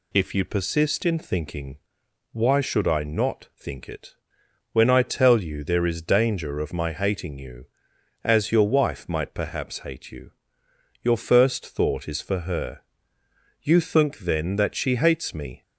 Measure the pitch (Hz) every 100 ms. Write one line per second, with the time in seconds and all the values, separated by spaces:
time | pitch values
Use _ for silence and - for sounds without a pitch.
0 | _ 101 92 98 92 101 - 151 151 -
1 | 170 165 - 92 76 73 69 67 _ _
2 | _ _ _ 117 117 139 135 113 87 78
3 | 76 82 127 - - _ - 65 - -
4 | - _ _ _ _ _ _ 110 120 127
5 | 123 - 131 120 85 73 73 87 87 82
6 | 80 98 113 98 78 73 76 85 82 78
7 | 101 104 82 67 65 62 64 _ _ _
8 | _ _ - 110 104 113 104 135 107 71
9 | - 82 76 - 78 78 71 - - 67
10 | - 64 65 _ _ _ _ _ _ _
11 | 120 117 - 123 131 - - - 82 69
12 | - 76 - 95 85 85 65 67 _ _
13 | _ _ _ _ _ _ 139 170 - 160
14 | 151 - 87 80 82 101 101 - 131 120
15 | 165 160 - 80 69 - _